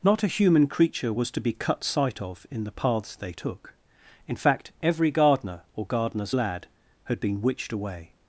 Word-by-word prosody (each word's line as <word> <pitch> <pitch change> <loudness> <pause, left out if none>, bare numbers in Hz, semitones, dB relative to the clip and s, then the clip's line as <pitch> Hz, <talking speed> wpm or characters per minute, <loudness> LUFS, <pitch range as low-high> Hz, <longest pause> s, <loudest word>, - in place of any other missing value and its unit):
Not 210 +3 +5
a - - +5
human 175 -6 +6
creature 140 -6 +2
was 120 +2 -1
to - - -3
be 120 - 0
cut 110 - -2
sight 135 -8 0
of 90 -3 -10
in 115 -5 -5
the 105 - -8
paths 110 -1 -1
they 90 -4 -8
took. 85 - -9 0.5
In - - -3
fact - - +2
every 165 -1 +3
gardener 140 - +3
or 105 -2 -6
gardener's 115 0 -2
lad 110 -9 -1 0.4
had - - -3
been 100 -1 -1
witched 130 +1 -1
away. 100 -6 -7
115 Hz, 190 wpm, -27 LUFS, 100-150 Hz, 0.5 s, human